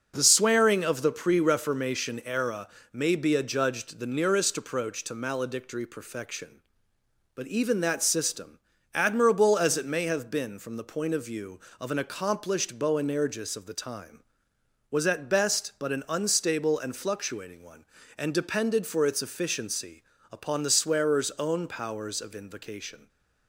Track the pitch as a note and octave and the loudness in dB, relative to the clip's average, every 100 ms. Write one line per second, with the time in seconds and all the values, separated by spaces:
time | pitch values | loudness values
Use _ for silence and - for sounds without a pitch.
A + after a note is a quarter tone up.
0 | _ C#3 C#3 - A3 A3+ A3 G3 E3 C3+ | _ 2 6 6 6 6 6 4 2 2
1 | D3 - E3+ F3 D#3 D3+ D3 C3+ C3 B2+ | 2 2 2 4 6 4 2 -2 -2 -2
2 | - A#2 B2 B2+ B2 G#2+ G2+ - - A#2+ | -4 -6 -4 -2 -2 -4 -12 -18 -16 -2
3 | D3+ F3+ D3+ D3 B2 C3+ C3 B2 - - | 0 2 4 2 2 0 0 0 -12 -8
4 | A#2+ C3+ F3 G3 F3+ - - C3 A2+ G#2 | -4 0 2 2 2 -2 -4 -4 -4 -6
5 | - A2+ B2+ C3 B2+ B2+ B2 A#2+ A#2 - | -10 -6 -4 -4 -4 -6 -6 -8 -8 -10
6 | - B2 A2+ - E2 - _ _ _ _ | -10 -10 -10 -12 -12 -18 _ _ _ _
7 | _ _ _ - C3 A3 B3 G#3+ E3+ D#3+ | _ _ _ -14 -4 -2 2 2 2 2
8 | - E3 D3 - D#2 D2+ _ _ _ D#3 | 0 2 0 -4 -14 -20 _ _ _ 0
9 | G3 A3+ A#3 G3 G#3+ G3+ E3 D3 C3+ D#3+ | 0 4 4 6 6 6 4 2 0 -2
10 | E3 D#3+ A#2+ D3 A#2+ G2 A#2 A2+ A2 D3+ | 0 -2 -2 -4 -4 -8 -10 -10 -6 -4
11 | D#3+ D#3+ A#2 A2 G2 F#2 - - B2+ C#3+ | -2 -2 -4 -8 -8 -14 -20 -12 -4 -4
12 | C3+ - F#3+ G#3 F3+ F#3+ - A#2+ D3+ D3+ | -4 -2 -2 0 0 -2 -2 -2 0 2
13 | C#3+ C#3+ C#3+ A2+ G#2 A2+ G2 A2+ - A2+ | 0 0 0 -2 -8 -8 -8 -10 -10 -12
14 | E2 - _ _ _ _ _ _ _ D3 | -14 -20 _ _ _ _ _ _ _ 0
15 | E3 E3+ C3 F#3+ G#3 - - _ C#3 C#3 | 2 0 2 2 4 0 -4 _ -4 -4
16 | C#3 E3 G#3 - E3+ D#3 D#3 D3+ C3 B2 | -2 -2 0 2 2 2 2 0 -2 -4
17 | G3 G3 - A2 F#2 F2 F2 D#2+ _ - | -4 -4 -4 -8 -10 -16 -20 -20 _ -20
18 | - - D3+ D#3 E3+ G#3+ A3+ A3 F#3 E3 | -20 -6 -2 -2 -2 0 2 0 0 2
19 | D3 C#3 B2+ - F3 - G#2+ - F2+ D#2+ | 2 2 -6 -6 -4 -2 -4 -6 -8 -18
20 | _ _ _ - - D3 C#3+ - D#3 D#3 | _ _ _ -10 -2 -2 2 2 4 2
21 | D3+ C#3+ C3 - D3+ E3 E3+ - A2+ A2 | 4 4 2 -2 -2 -2 -4 -6 -6 -6
22 | G#2+ G2+ A2 G#2 G2 G2+ - G2+ - - | -6 -6 -8 -12 -14 -14 -12 -12 -12 -16
23 | _ _ _ _ | _ _ _ _